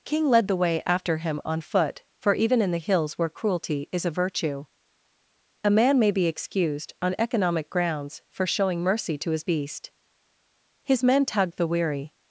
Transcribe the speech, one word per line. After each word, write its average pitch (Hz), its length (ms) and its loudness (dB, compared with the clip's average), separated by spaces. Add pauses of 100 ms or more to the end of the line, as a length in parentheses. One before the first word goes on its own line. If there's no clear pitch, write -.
King 311 240 0
led 226 180 4
the 190 80 2
way 170 300 0
after 175 320 0
him 160 280 -4
on 160 160 -2
foot, - 420 0 (160)
for 202 160 2
even 226 260 2
in 185 100 2
the 170 60 0
"Hills" 165 400 0
where 165 120 0
cruelty 165 600 -2
is 180 140 -4
a 170 60 0
virtue, 156 540 -2 (960)
a 208 100 2
man 247 280 4
may 214 120 4
be 180 140 2
excused, 160 760 -2
on 180 180 -2
economic 175 500 0
grounds, 160 600 -4
for - 180 -4
showing 185 340 0
mercy 180 360 -2
to 165 140 -4
his 156 120 -2
beast. 147 500 -4 (920)
His 262 200 2
men 262 220 4
tugged 190 320 -2
the 170 100 0
weary 156 460 -2 (180)